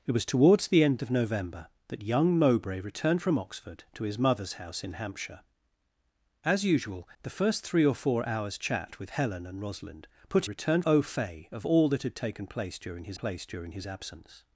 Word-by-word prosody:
It 135 - +1
was 115 -5 0
towards 165 +10 +7
the 165 -4 +7
end 140 -5 +2
of 125 - -8
November 110 -8 -2 0.2
that - - -9
young 155 +11 +3
Mowbray 115 -10 +3
returned 155 - -1
from 175 -5 +2
Oxford 95 - -11
to - - -9
his 105 -1 -4
mother's 125 -7 +1
house - - -8
in - - -8
Hampshire. - - -9 1.0
As 195 +5 +2
usual, 110 - 0
the - - -9
first 210 +3 0
three 165 -3 +3
or 140 - +5
four 120 -2 -1
hours' 110 -3 -4
chat - - -4
with 100 - -12
Helen 100 -12 -3
and 95 +2 -11
Rosalind 100 -2 -10 0.2
put - - +1
returned 155 - 0
au 155 -2 +6
fait 90 - -6
of 115 - -10
all 165 -1 +5
that 140 -2 -1
had 130 - -5
taken 105 -4 -6
place 95 -2 -7
during 85 -1 -11
his 95 -2 -10
place 95 -1 -7
during 85 -2 -11
his 95 0 -9
absence. 95 -2 -12
115 Hz, 200 wpm, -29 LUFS, 95-150 Hz, 1.0 s, towards